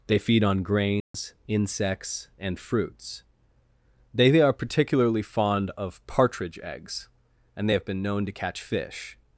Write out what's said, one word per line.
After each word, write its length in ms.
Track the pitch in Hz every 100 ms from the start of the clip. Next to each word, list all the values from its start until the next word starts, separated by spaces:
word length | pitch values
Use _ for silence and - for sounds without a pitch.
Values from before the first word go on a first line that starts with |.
| -
They 120 | 104
feed 240 | - 113
on 200 | 104 95
grains, 680 | 90 101 101 101 - - - _ -
insects 800 | 107 101 - 98 95 - - - _
and 180 | 95 90
fruits; 640 | - 117 90 - - - _ _ _ _ _ _ _ _ _
they 260 | - 127 160
are 120 | 143
particularly 680 | - 123 - 147 139 120 110
fond 480 | 104 - 104 101 95 -
of 240 | 95 - -
partridge 500 | - - - 87 -
eggs, 440 | 85 71 - - - _ _ _ _
and 140 | - 104
they 60 |
have 100 | 101
been 180 | - 95
known 240 | 101 101
to 60 | 98
catch 320 | - 92 -
fish. 560 | - 104 - - - - _